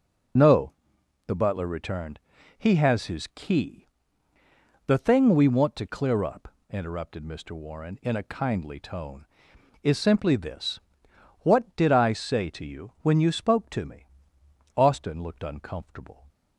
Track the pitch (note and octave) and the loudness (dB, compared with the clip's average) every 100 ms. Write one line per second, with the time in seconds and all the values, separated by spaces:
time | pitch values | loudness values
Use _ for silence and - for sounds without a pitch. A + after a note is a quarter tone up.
0 | _ _ _ A#2+ D3 A2 C2 _ _ _ | _ _ _ 6 6 6 2 _ _ _
1 | _ _ - F#2 G#2 F#2 F2 E2 - F#2 | _ _ -8 -2 0 0 -4 -6 -6 -8
2 | D#2 D2+ _ _ _ _ A3 F3 C#3+ A#2 | -8 -14 _ _ _ _ 2 4 4 0
3 | - E2 - - - F3 G2+ - _ _ | -4 -10 -12 -18 -2 -2 -2 -12 _ _
4 | _ _ _ _ _ _ _ _ - C3+ | _ _ _ _ _ _ _ _ 0 0
5 | - B3+ C4 D#3 C#3+ B2 D3 - G2+ - | 4 4 6 6 4 4 0 -2 -12 -4
6 | C3+ A2+ E2 - - _ _ G2+ E2+ E2+ | -2 0 -2 -8 -20 _ _ -8 -6 -8
7 | D#2+ E2+ D#2 D#2 - E2 D#2 D#2 D#2+ F#2+ | -8 -12 -12 -12 -12 -14 -12 -12 -12 -10
8 | B2 A2 - - C3+ G2+ D2 C#2+ - F#2 | -6 -6 -8 -6 -2 -2 -6 -14 -12 -10
9 | D2 C2+ - _ _ _ _ _ D3 C#3+ | -10 -14 -20 _ _ _ _ _ -2 2
10 | G#3 G#3+ F#3+ B2 D#2 C2+ - - _ _ | 2 2 2 0 -2 -10 -12 -12 _ _
11 | _ _ _ _ E3 A3+ - - D#3+ C3 | _ _ _ _ 2 2 0 -2 2 4
12 | A#2 G#2+ - A#2+ F2 - D2 C#2 G2 _ | 4 0 -4 -4 -4 -8 -12 -12 -16 _
13 | D#3 D#3 E3 E3 - A3+ - B2 F2 - | 2 4 2 0 0 0 -2 -8 -8 -14
14 | _ _ _ _ _ _ _ - C#3 C#3 | _ _ _ _ _ _ _ 2 2 2
15 | - D#2+ E2+ - D#2 D#2 - F#2 - - | -8 -8 -10 -10 -12 -10 -12 -12 -12 -18
16 | - - - _ _ | -18 -20 -20 _ _